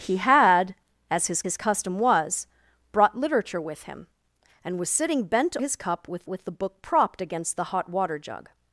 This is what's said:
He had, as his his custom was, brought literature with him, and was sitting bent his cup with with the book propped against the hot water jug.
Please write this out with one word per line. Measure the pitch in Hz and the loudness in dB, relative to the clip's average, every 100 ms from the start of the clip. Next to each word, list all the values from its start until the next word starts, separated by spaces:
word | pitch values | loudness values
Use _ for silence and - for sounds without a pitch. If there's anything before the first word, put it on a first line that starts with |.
He | - 185 | -2 -2
had, | 247 285 214 180 190 - _ _ _ | 4 6 8 6 2 -8 _ _ _
as | 170 - | -2 0
his | 170 | -2
his | 185 - | -4 -4
custom | 214 208 190 185 | -2 -2 -4 0
was, | 247 180 151 - - _ _ _ _ | 4 4 2 -6 -8 _ _ _ _
brought | 214 208 226 | 4 4 4
literature | 302 277 - 175 | 0 0 -2 -6
with | 156 151 | -6 -10
him, | - - - _ _ _ _ _ | -14 -16 -18 _ _ _ _ _
and | - 180 | -8 -4
was | 175 | -2
sitting | - 320 294 | 0 0 0
bent | 185 226 339 - | 0 0 0 -2
his | 277 - | -4 -4
cup | 185 175 - | -4 -4 -6
with | 180 - | -12 -8
with | 185 | -10
the | - | -10
book | 175 190 _ | -6 -8 _
propped | - 330 226 - | 0 2 2 -2
against | 175 165 165 - | -8 -6 -6 -6
the | 170 | -4
hot | 190 180 | -4 -2
water | 190 185 151 | -4 -2 -6
jug. | 147 110 - _ _ | -8 -14 -16 _ _